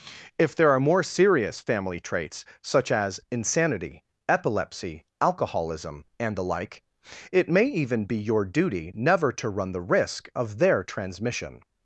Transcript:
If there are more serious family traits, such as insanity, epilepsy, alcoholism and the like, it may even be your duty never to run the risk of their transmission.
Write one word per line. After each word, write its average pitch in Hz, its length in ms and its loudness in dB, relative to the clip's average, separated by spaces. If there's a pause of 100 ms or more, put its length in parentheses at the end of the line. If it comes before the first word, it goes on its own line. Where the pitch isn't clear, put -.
(380)
If 160 160 2
there 156 160 6
are 131 80 4
more 160 240 4
serious 175 580 2
family 95 380 -2
traits, - 440 -6 (200)
such - 280 2
as 101 280 0 (120)
insanity, 117 720 -2 (240)
epilepsy, 104 800 -2 (160)
alcoholism 82 840 -2 (140)
and 110 160 -2
the 92 80 -4
like, 90 380 -4 (500)
it 180 160 4
may 190 180 4
even 127 400 0
be 117 120 -2
your 107 280 0
duty 95 500 -2
never 147 380 2
to - 160 -6
run 95 240 -4
the 90 80 -4
risk 123 520 -2
of 107 240 -4
their 127 260 4
transmission. 92 760 -6 (240)